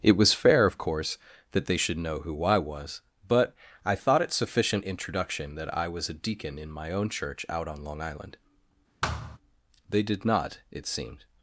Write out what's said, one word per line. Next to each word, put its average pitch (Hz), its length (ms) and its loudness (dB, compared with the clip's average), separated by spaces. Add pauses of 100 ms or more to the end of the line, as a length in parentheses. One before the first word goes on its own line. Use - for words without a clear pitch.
It 104 160 8
was 104 160 6
fair, 123 320 8
of 92 120 2
course, 78 400 -4 (340)
that - 160 0
they 92 100 2
should 82 200 0
know 80 220 -4
who 76 240 -6
I 101 140 4
was, 73 440 -6 (260)
but 120 260 4 (320)
I 101 100 2
thought 139 280 2
it - 100 -2
sufficient 110 500 0
introduction 82 720 -6
that 78 220 -6
I 85 100 0
was 85 220 -6
a 87 40 -6
deacon 76 440 -6
in 78 140 -10
my 78 200 -8
own 101 180 0
church - 400 -6
out 82 180 -4
on 76 160 -10
Long 76 180 -8
Island. 80 360 -10 (1500)
They 104 140 2
did 104 220 -2
not, 110 360 0 (100)
it 71 160 -10
seemed. - 380 -6 (200)